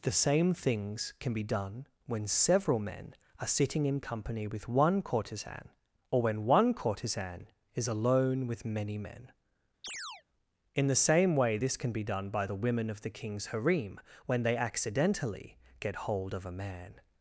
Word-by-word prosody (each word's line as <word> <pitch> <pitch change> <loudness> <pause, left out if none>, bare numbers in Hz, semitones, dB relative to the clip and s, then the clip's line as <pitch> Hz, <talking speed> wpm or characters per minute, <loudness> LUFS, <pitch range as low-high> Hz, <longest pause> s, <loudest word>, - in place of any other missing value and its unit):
The - - 0
same 160 +5 +4
things 110 -7 -2
can 130 - -3
be 110 -1 -3
done 105 +4 -4 0.2
when 110 -4 -4
several 175 - +5
men 105 0 -9 0.3
are - - +1
sitting 145 +1 +2
in 140 0 0
company 115 -3 -6
with 105 -1 -8
one 150 +11 +4
courtesan, 110 - -5 0.4
or 125 -2 +3
when 110 -1 0
one 215 - +6
courtesan 100 - -4 0.3
is 125 0 -1
alone 130 +3 +2
with 115 0 -6
many 105 -2 -4
men. 120 +5 -12 1.4
In 140 - +3
the 135 -2 +6
same 170 +1 +6
way 115 -5 +3
this 130 +3 0
can 130 -4 -3
be 110 -2 -4
done 100 -2 -4
by 100 -1 -1
the 100 -1 -6
women 115 -2 0
of 105 -1 -8
the 110 - -7
King's 105 -2 -7
harem 120 - 0 0.3
when 125 -1 +1
they 120 0 +2
accidentally 115 - -1 0.2
get - - -5
hold 95 -3 -3
of 95 0 -7
a 90 - -9
man. 90 -1 -10
115 Hz, 165 wpm, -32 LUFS, 105-130 Hz, 1.4 s, one